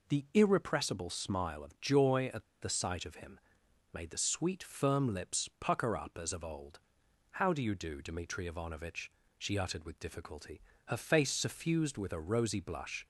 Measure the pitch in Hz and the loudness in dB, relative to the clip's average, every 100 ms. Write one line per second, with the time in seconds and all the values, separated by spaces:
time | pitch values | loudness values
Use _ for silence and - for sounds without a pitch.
0 | _ 147 - 208 208 185 - 151 - - | _ -2 4 6 8 6 4 0 0 -2
1 | 87 - - 95 85 76 71 - - 139 | -4 -6 0 2 0 -2 -10 -8 4 6
2 | 135 131 131 113 _ _ 104 - 95 90 | 8 4 0 -6 _ _ -4 -2 0 -2
3 | - - 69 67 _ _ _ _ _ 80 | -6 -12 -16 -18 _ _ _ _ _ -10
4 | 82 - - - 165 185 - - 139 139 | -8 -2 -2 0 -2 -2 -10 0 2 4
5 | 131 92 87 - - _ - 175 123 87 | 2 0 -2 -4 -4 _ 0 0 0 -2
6 | 76 - 82 90 82 73 71 - _ _ | -4 -6 -6 -6 -6 -10 -12 -18 _ _
7 | _ _ _ - 190 151 113 98 82 73 | _ _ _ 0 2 2 0 -2 -4 -6
8 | 87 85 85 - 87 82 82 80 85 - | -6 -6 -4 -4 -4 -6 -6 -6 -8 -8
9 | - _ _ _ - 101 92 85 - - | -12 _ _ _ -2 0 0 -4 -8 -8
10 | 85 - - 76 - 76 - _ - 120 | -8 -8 -10 -12 -12 -16 -18 _ -6 -6
11 | - 160 135 - 123 - 170 165 151 113 | 4 4 4 0 -4 -2 0 2 2 -2
12 | 95 85 80 117 113 104 90 73 - - | -4 -4 0 2 2 0 -4 -6 -6 -8